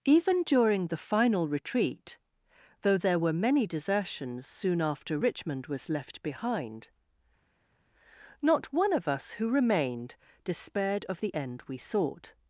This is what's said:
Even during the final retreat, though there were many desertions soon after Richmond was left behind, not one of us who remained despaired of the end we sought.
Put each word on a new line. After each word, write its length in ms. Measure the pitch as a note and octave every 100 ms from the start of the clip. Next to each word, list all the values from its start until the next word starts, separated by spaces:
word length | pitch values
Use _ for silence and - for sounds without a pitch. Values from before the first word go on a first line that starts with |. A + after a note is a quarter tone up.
Even 360 | - D#4 F#4 F#4
during 460 | E4+ C4 A3+ G3+ E3+
the 100 | D#3+
final 500 | - G#3 A#3+ G3+ D#3
retreat, 680 | D3 - B3 D#3 - - - _ _ _ _ - _
though 160 | G3+ F#3+
there 220 | F#3+ F3
were 140 | E3
many 340 | D#3+ A3 C#4+ G#3
desertions 800 | D#3 E3+ G3+ G3 - C3 B2 B2+
soon 340 | - F#3+ F3
after 380 | D#3 D3 - D3+
Richmond 500 | A#3+ - F3 C3+ C3
was 220 | C#3 -
left 340 | D3+ - -
behind, 640 | D#3 C3 A#3 A3 A#2 A2 - _ _ _ _ _ _ _ _ _ _ _ _ - - -
not 320 | D4 D#4+ -
one 220 | C#4+ G4+
of 120 | D#4+ D#3+
us 260 | C#3 -
who 200 | - A3+
remained 640 | C#4 A#3+ F#3+ C3 A#2+ B2 - _ _ -
despaired 580 | E3+ - G3+ G3 G3+ -
of 100 | F3
the 180 | G#3+
end 300 | D#3+ C3+ A#2+ -
we 80 | C3
sought. 560 | - G#3+ D3 C#3 - _